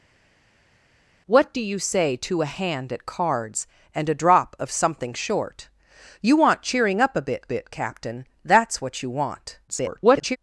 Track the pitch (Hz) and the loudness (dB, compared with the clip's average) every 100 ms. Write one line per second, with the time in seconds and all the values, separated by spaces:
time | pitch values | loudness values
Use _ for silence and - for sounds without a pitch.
0 | _ _ _ _ _ _ _ _ _ _ | _ _ _ _ _ _ _ _ _ _
1 | _ _ - 240 302 254 208 196 - 196 | _ _ 4 4 4 -4 -4 -4 -2 0
2 | 156 127 - 175 147 - 190 139 127 123 | 0 -2 -4 -2 -2 -4 -6 -4 -6 -8
3 | - - 170 127 110 107 - _ _ 151 | -8 -4 -2 -2 -4 -10 -12 _ _ -4
4 | 151 143 165 180 127 - 131 - 165 160 | -2 0 4 4 4 -8 -8 -2 -2 -2
5 | 123 117 - 190 110 - - _ _ - | -10 -8 -4 -4 -4 -12 -20 _ _ -20
6 | - - 208 302 285 180 - 254 214 190 | -20 -4 2 4 4 2 -2 0 0 2
7 | 262 170 139 123 - 120 - - 113 - | 0 0 -4 -6 -4 -6 -6 -8 -8 -6
8 | 120 120 131 _ - 208 226 - 131 - | -10 -10 -14 _ 4 4 4 -8 -8 -8
9 | 131 131 135 78 - - _ - 131 - | -8 -4 -6 -8 -18 -20 _ -6 -6 2
10 | 208 269 - 254 | 4 4 2 -6